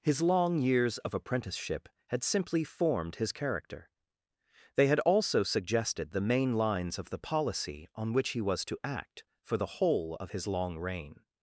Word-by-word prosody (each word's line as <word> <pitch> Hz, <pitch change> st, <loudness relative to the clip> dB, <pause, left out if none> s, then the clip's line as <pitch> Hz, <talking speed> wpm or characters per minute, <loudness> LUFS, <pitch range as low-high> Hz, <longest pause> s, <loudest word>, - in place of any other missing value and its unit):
His 150 Hz, -1 st, +2 dB
long 175 Hz, -1 st, +4 dB
years 125 Hz, -4 st, +3 dB
of -, -, -6 dB
apprenticeship 120 Hz, -8 st, -3 dB, 0.2 s
had 125 Hz, 0 st, -3 dB
simply 175 Hz, -5 st, +2 dB
formed 140 Hz, -, -1 dB
his 110 Hz, -1 st, -1 dB
character. 130 Hz, -, -5 dB, 0.8 s
They 140 Hz, -, +7 dB
had 150 Hz, +2 st, +5 dB
also 190 Hz, -, +5 dB
suggested 110 Hz, +4 st, 0 dB
the 95 Hz, -, -1 dB
main 125 Hz, +4 st, +3 dB
lines 105 Hz, -6 st, 0 dB
of -, -, -8 dB
the -, -, -6 dB
policy 85 Hz, -, -2 dB
on 110 Hz, +1 st, -3 dB
which 135 Hz, +1 st, +3 dB
he 120 Hz, -, -2 dB
was 100 Hz, -4 st, 0 dB
to -, -, -6 dB
act -, -, -7 dB, 0.2 s
for -, -, -1 dB
the -, -, -4 dB
whole 80 Hz, 0 st, +2 dB
of 95 Hz, +1 st, -10 dB
his 95 Hz, -3 st, -5 dB
long 90 Hz, -3 st, -2 dB
reign. 85 Hz, -3 st, -7 dB
115 Hz, 175 wpm, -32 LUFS, 95-145 Hz, 0.8 s, They